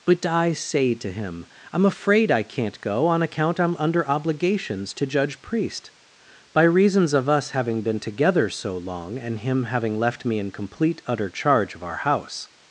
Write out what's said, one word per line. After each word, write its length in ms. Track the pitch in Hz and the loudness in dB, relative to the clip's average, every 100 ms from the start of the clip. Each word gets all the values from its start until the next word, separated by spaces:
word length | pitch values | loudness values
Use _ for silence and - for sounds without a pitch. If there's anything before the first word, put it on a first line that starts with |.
But 200 | - 175 | 4 2
I 280 | 175 165 170 | 2 0 0
say 400 | 160 - 147 131 | -2 -2 0 2
to 160 | 117 101 | 0 -4
him 340 | 92 98 85 87 - - | -6 -6 -8 -14 -20 -6
I'm 140 | 170 | 2
afraid 460 | 196 - - 208 214 | 2 2 2 4 4
I 120 | 120 | 2
can't 360 | 104 - 110 - | 0 -2 -4 -2
go 260 | 107 107 170 | -2 0 2
on 140 | 170 | 2
account 380 | 165 - 156 175 | 0 0 0 2
I'm 160 | 175 170 | 0 0
under 300 | 156 170 139 | 0 0 0
obligations 840 | 147 156 151 175 208 - 98 98 | -2 -2 -2 0 -2 -4 -6 -6
to 100 | - | -6
Judge 360 | 139 139 143 135 | -2 0 -2 -4
Priest 500 | - 226 156 - - _ _ _ - - _ | -6 -4 -4 -6 -16 _ _ _ -20 -20 _
by 100 | 156 | 4
reasons 500 | 170 175 202 190 165 | 6 6 4 4 4
of 160 | 139 131 | 2 2
us 220 | 147 - | 0 0
having 300 | 135 120 113 | -2 0 0
been 180 | 110 110 | 0 -2
together 500 | 113 104 160 175 107 | -4 0 2 2 0
so 280 | - 107 92 | -2 -6 -6
long 400 | 90 90 85 123 | -6 -8 -8 -8
and 220 | 117 113 | -6 -4
him 260 | 117 131 | -2 -2
having 320 | 120 123 113 107 | 0 -2 0 0
left 280 | 117 - | -2 -2
me 140 | 120 107 | -2 -2
in 120 | 101 | -4
complete 500 | - 101 - 160 156 - | -6 -10 0 0 0 -4
utter 220 | 113 98 | -4 -4
charge 460 | - 147 131 98 | -2 2 2 2
of 80 | - | -6
our 140 | 87 82 | -10 -4
house. 520 | 143 131 69 - - _ _ | -2 -2 -4 -14 -16 _ _